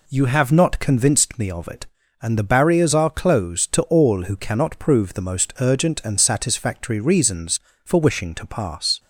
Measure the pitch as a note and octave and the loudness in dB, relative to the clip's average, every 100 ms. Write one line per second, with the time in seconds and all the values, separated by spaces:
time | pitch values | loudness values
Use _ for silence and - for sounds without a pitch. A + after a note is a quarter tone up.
0 | _ C3+ C3+ D3 B2+ D#3 F3+ - - B2+ | _ 0 2 2 4 4 4 0 0 2
1 | C#3 D3 - - G2+ E2+ E2+ - - _ | 2 2 -2 -4 -6 -6 -10 -14 -18 _
2 | _ _ A2+ A2 G2 B2+ D#3 E3+ E3+ D3+ | _ _ -2 -2 2 4 4 4 2 2
3 | D#3+ - F#3 C#3 F2 E2+ - - - E3 | 0 0 2 2 0 -6 -2 -2 2 4
4 | C#3 F#2+ F2 G2 - A2 D#3 - - B2+ | 4 2 -4 -8 -4 -2 -2 -4 2 2
5 | G2 - F#2 F#2 - - B2+ C3+ E3 D#3 | 2 -6 -6 -4 -6 -2 0 0 -2 -4
6 | G#2+ G#2 - A2 - - B2+ - - G#2+ | -4 0 0 0 -4 -4 -6 -6 -6 -4
7 | A#2+ F#3+ A#2+ E2+ E2 - _ _ - F3+ | 2 2 2 -2 -8 -8 _ _ -2 2
8 | D3+ - F2 D#2+ - - F#2+ D#2 - - | 2 0 -8 -10 -12 -8 -8 -6 -6 -6